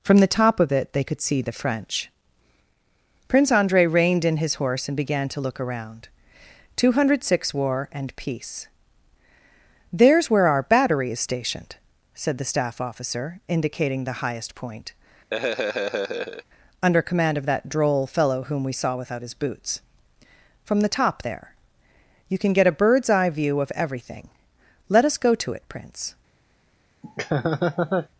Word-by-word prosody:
From 200 -1 +7
the 195 -1 +8
top 225 +2 +4
of 170 -5 +3
it, 135 -1 -1
they 140 - 0
could 155 - -7
see 140 -3 0
the 115 - -5
French. 115 -4 -4 1.2
Prince 275 +1 +4
Andrei 190 -5 +5
reined 170 +1 +3
in 160 -1 +2
his 155 -2 -1
horse 130 -2 -3
and 140 0 -5
began 145 -1 -2
to 145 - -7
look 130 -1 -6
around. 115 -2 -8 0.7
Two 250 0 +4
hundred 285 -1 +3
six 180 -4 0
WAR 135 -1 -2
AND 135 -3 -9
PEACE. - - -9 1.2
"There's 275 - +6
where 195 -5 +5
our 140 -3 +3
battery 150 - +3
is 115 +1 -6
stationed," 125 -2 -4 0.4
said 150 -5 -4
the 140 - -5
staff 120 -2 -3
officer, 125 - -6
indicating 155 -5 -2
the 130 -1 -7
highest 120 -2 -5
point, 115 -3 -12 1.9
"under 175 -2 +5
command 160 -3 0
of 145 - -11
that 140 - -2
droll 145 -3 +1
fellow 130 -2 0
whom 140 0 -4
we 135 0 -4
saw 125 0 -2
without 125 -1 -9
his 120 0 -10
boots. 140 -7 -5 0.8
From 210 -1 0
the 210 - +2
top 260 +6 0
there, - - -10 0.7
you 190 - -2
can 205 -1 +1
get 190 -1 +5
a 180 - +6
bird's 235 - +3
eye 190 -4 +4
view 145 -3 -1
of 140 - -3
everything: 130 -7 -7 0.6
let 225 +6 +6
us 295 - +2
go 235 -3 +3
to - - -4
it, - - -14
prince." - - -10
150 Hz, 155 wpm, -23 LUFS, 130-190 Hz, 1.9 s, the